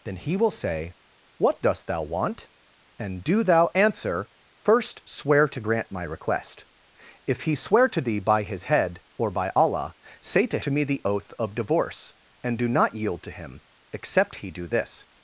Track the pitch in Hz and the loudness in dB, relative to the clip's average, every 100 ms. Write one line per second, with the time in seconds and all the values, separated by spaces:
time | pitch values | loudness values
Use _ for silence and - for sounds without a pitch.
0 | - 92 135 190 226 - 98 80 85 - | -8 -8 -4 0 0 0 -4 -4 -6 -12
1 | _ _ _ _ 214 - 113 87 - 82 | _ _ _ _ 0 4 0 0 -4 -4
2 | 76 85 135 233 - _ _ _ _ - | -2 -2 -2 -4 -16 _ _ _ _ -10
3 | 104 92 139 214 185 165 170 185 214 - | -8 -4 0 2 4 4 4 4 2 2
4 | 104 87 - _ _ _ - 233 220 - | -4 -4 -6 _ _ _ 4 4 2 -6
5 | - - 143 147 147 127 107 113 - 92 | -10 -6 4 6 6 0 -2 -2 -2 -6
6 | 85 80 - 92 - - - _ _ _ | -6 -6 -2 -2 -4 -16 -18 _ _ _
7 | - - - 127 160 147 - 220 254 - | -20 -10 -4 -2 0 -2 4 4 4 0
8 | 120 104 95 107 98 95 - 147 92 87 | -2 -2 2 2 0 -6 2 2 2 -6
9 | _ - 113 95 95 - 156 87 73 - | _ -4 -2 -2 0 2 2 0 -6 -10
10 | - - - 180 226 120 - 143 143 139 | -20 -10 0 2 2 -2 -2 -2 0 -2
11 | 101 101 - - 113 110 107 160 - - | 0 -2 -4 -6 -4 -4 0 0 0 -6
12 | - _ _ _ 127 117 120 131 214 110 | -14 _ _ _ -6 -2 0 2 0 0
13 | 107 87 - 87 78 69 _ _ _ - | -4 -4 -8 -12 -14 -16 _ _ _ -8
14 | - 185 202 - 98 80 87 117 - - | 0 2 2 -4 -10 -8 -2 -2 -2 -10
15 | - _ | -16 _